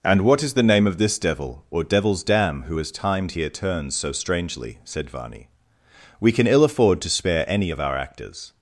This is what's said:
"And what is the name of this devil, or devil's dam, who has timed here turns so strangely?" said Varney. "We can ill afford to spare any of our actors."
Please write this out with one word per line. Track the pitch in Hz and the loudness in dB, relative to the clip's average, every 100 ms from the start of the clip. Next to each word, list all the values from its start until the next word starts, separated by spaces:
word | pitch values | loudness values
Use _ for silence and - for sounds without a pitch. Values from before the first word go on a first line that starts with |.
"And | 87 98 | 2 4
what | 104 143 | 4 4
is | 151 | 2
the | 131 | 2
name | 113 104 104 | 4 6 4
of | 87 | 2
this | 107 - | 0 0
devil, | 87 73 67 62 _ | -2 -2 -6 -10 _
or | 82 | -6
devil's | 78 101 107 92 | 0 2 2 -2
dam, | - 107 95 69 | 0 2 2 -4
who | 65 80 | -6 -6
has | 78 | -6
timed | - 98 95 92 | -6 -4 -2 -4
here | 85 76 | -4 -6
turns | - 98 85 69 - | -4 -4 -4 -6 -6
so | 76 | -6
strangely?" | 69 - 87 87 - 58 55 | -6 -4 -4 -4 -10 -12 -14
said | - 78 67 | -10 -10 -8
Varney. | 65 60 57 60 _ _ _ _ - - _ | -12 -12 -16 -20 _ _ _ _ -20 -20 _
"We | 113 | 2
can | 117 120 | 4 4
ill | 139 | 6
afford | 151 139 110 87 | 4 4 4 2
to | 87 | -2
spare | - 92 82 - | -4 0 0 0
any | 101 92 | -2 -2
of | 73 | -2
our | 69 | -4
actors." | 67 65 - 50 - - _ | -4 -6 -12 -16 -14 -20 _